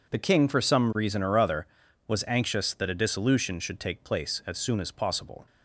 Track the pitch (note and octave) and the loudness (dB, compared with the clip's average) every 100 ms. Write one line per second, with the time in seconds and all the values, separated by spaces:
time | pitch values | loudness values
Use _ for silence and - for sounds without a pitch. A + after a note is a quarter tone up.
0 | _ A2 - F3+ C#3+ C3+ - C3+ A#2+ G#2+ | _ -4 2 4 4 2 4 4 4 2
1 | G#2+ G2+ F#2+ G#2+ G2+ D2+ - _ _ _ | 0 0 2 4 4 0 -6 _ _ _
2 | - G#2+ A2 B2 A#2 G#2+ - - F#2+ F2 | -4 -4 0 -2 0 -2 -4 -4 -4 0
3 | F2+ - A2+ C3 - F2 - E2+ G2 F2 | -2 0 2 2 0 -6 -8 -6 -6 -6
4 | - F#2 D2 - - F2+ - A2 E2 - | -4 -4 -4 -8 -8 -6 -2 -2 -4 -4
5 | G2+ - - - - _ | -4 -4 -8 -18 -20 _